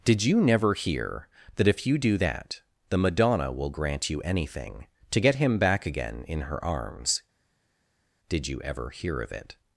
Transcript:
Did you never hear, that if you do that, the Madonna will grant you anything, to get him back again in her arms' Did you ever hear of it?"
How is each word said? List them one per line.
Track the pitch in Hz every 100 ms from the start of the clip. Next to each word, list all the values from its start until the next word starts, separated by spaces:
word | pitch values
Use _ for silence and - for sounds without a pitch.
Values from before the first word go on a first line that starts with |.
Did | - 110
you | 110 226
never | 156 113 104
hear, | 101 - 69 50 50 - _ - -
that | 101
if | -
you | 123 147
do | 117 101
that, | 87 57 - - _ _ _
the | 95
Madonna | 92 85 113 110 67
will | 64 71
grant | 71 76 71 -
you | 76
anything, | 82 92 71 71 58 50 - _ _
to | 117
get | 127
him | 135 143 110
back | 92 101
again | 87 69 58 57 -
in | 80
her | 69 71
arms' | - 76 57 - - - _ _ _ _ _ _ _ _ _ _ _
Did | 82 69
you | 64
ever | 71 62 60
hear | - 87 67
of | 57
it?" | 52 - - _